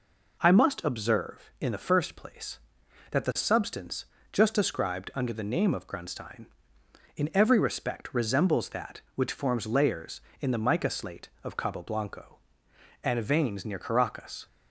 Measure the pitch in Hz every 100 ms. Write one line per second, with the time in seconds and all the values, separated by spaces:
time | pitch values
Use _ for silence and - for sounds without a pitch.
0 | _ _ _ _ 175 185 285 - 151 113
1 | 107 107 - - - _ 143 101 - 185
2 | - - - - - - - _ _ -
3 | - 143 135 - - 226 - - 90 -
4 | - _ _ - 208 - - - 98 90
5 | 92 - 123 110 104 131 208 107 - 90
6 | 87 - 85 - 113 _ _ _ _ -
7 | _ - 151 190 214 240 131 - - 82
8 | - 123 110 131 180 139 - 90 - -
9 | _ - 131 - 135 120 107 127 143 85
10 | 85 - - - 135 117 110 170 135 -
11 | 95 90 - _ 123 - 110 90 87 107
12 | 104 - - - _ _ _ _ - _
13 | 135 120 107 151 135 101 107 95 - 117
14 | 117 - - - - _ _